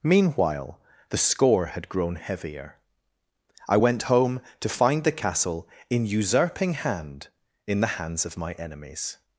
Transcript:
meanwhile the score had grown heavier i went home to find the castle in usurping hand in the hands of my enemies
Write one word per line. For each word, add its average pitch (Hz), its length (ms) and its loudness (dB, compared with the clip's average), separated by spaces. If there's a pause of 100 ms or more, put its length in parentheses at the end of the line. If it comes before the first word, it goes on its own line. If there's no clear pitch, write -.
meanwhile 98 760 2 (300)
the - 80 -2
score 107 500 4
had 82 220 -10
grown 87 260 -2
heavier 76 640 -8 (920)
i 101 80 4
went 117 280 4
home 127 380 2 (180)
to - 80 -4
find 147 360 2
the 151 80 4
castle 90 560 -4 (220)
in 120 160 2
usurping 120 680 0
hand 78 540 -6 (400)
in 101 140 0
the 110 200 -2
hands 82 240 -4
of 82 120 -10
my 85 160 -6
enemies 73 640 -10 (220)